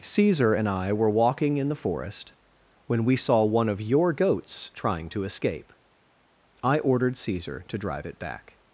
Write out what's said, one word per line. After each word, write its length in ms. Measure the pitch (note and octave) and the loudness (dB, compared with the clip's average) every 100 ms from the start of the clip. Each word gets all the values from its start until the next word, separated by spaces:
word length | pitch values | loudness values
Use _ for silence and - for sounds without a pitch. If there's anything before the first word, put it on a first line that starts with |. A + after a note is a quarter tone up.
"Caesar 520 | - - G#3 D#3+ A2+ | 0 2 4 4 2
and 120 | G#2+ G#2+ | 2 2
I 240 | F#2+ F#2+ | 0 0
were 180 | G#2+ A2 | 2 2
walking 460 | G#2+ A#2 C3 D3 C#3+ | 4 2 2 0 0
in 120 | C#3 | -2
the 80 | D3 | -2
forest 560 | G2+ D2+ D#2+ - - _ _ _ _ _ - | -4 -4 -6 -10 -14 _ _ _ _ _ -4
when 180 | A#2 | 0
we 140 | A2+ C3 | 2 0
saw 260 | - A#2 | 4 4
one 240 | G#2+ A2+ A2 | 4 2 0
of 140 | G2+ | -2
your 320 | G#2+ C#3 F3 | 0 2 2
goats 560 | D3+ F#3+ A2 - - - | 0 0 0 -4 -14 -14
trying 380 | - A#2 F2 E2+ | -4 -4 -2 -6
to 140 | G#2+ | -6
escape. 500 | F#2+ - B2 D#2+ - _ _ _ _ _ _ _ _ _ | -6 -2 -4 -4 -14 _ _ _ _ _ _ _ _ _
I 140 | B2 D3+ | 0 2
ordered 400 | C3+ B2+ B2+ B2+ | 2 2 2 -2
Caesar 480 | - F2+ E2+ C2 - | -4 -4 -6 -12 -8
to 100 | G#2+ | -6
drive 280 | G2 C#2+ E2 | -4 -6 -10
it 120 | - | -10
back." 380 | E2 A1+ - _ _ | -12 -12 -16 _ _